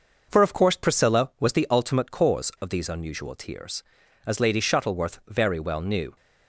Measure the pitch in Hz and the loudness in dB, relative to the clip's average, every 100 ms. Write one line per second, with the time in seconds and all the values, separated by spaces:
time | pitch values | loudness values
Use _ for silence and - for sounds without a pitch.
0 | _ _ _ 208 202 - 185 175 - - | _ _ _ 4 4 4 2 4 0 2
1 | 120 113 127 _ 113 - - 123 120 127 | 4 4 0 _ 0 0 2 0 2 -2
2 | 123 - 160 73 - - 92 90 82 82 | -2 0 2 2 -4 -8 -6 -6 -4 -8
3 | 80 73 67 - - 50 - - _ _ | -8 -10 -12 -12 -14 -14 -12 -14 _ _
4 | _ _ - 107 117 107 - 151 113 87 | _ _ -6 0 0 2 0 0 0 -2
5 | 85 - _ 104 107 85 80 78 90 101 | -4 -6 _ -2 0 0 -4 -6 -4 -4
6 | 71 _ _ _ | -4 _ _ _